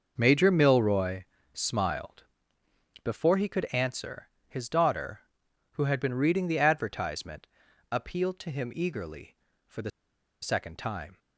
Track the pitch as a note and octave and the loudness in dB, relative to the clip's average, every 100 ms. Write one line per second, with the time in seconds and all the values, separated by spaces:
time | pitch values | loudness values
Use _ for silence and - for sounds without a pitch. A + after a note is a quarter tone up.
0 | _ - A#2+ C#3+ G3 F3 D3 B2+ G#2+ G2 | _ 2 4 6 6 6 6 6 4 2
1 | F#2 F#2+ - _ _ - - G#2+ F#2 C#2 | 0 -4 -12 _ _ -8 -4 0 0 -2
2 | - - _ _ _ _ _ _ _ - | -8 -18 _ _ _ _ _ _ _ -8
3 | - - D#3+ F#3+ G3+ G3 - B2+ B2+ - | -6 0 2 2 0 -2 -2 -2 -2 -4
4 | - - - _ _ C3+ A#2+ E3 E3 D#2 | -10 -12 -16 _ _ -8 -2 2 2 0
5 | C#2+ G#2+ _ _ _ _ _ - C#3 C#3 | -8 -12 _ _ _ _ _ -4 -2 0
6 | C3+ B2+ D3+ F#3 F3+ D#3+ D3 D#3 G#2+ - | -2 0 2 2 0 2 2 2 -2 -4
7 | E2+ - E2 D2+ _ _ _ _ _ B2 | -6 -6 -10 -14 _ _ _ _ _ -6
8 | - F3 F#3 F#3 E3+ C#3 A#2+ A#2 F3 B2+ | -4 -4 -4 -4 -8 -6 -6 -2 -4 -4
9 | E2 D#2 E2 _ _ _ _ - G#2+ _ | -8 -10 -16 _ _ _ _ -8 -8 _
10 | _ _ _ _ - G#2+ E2+ D#2 A#2 G2+ | _ _ _ _ -4 -2 -4 -8 -6 -6
11 | D2+ F#2 _ | -10 -16 _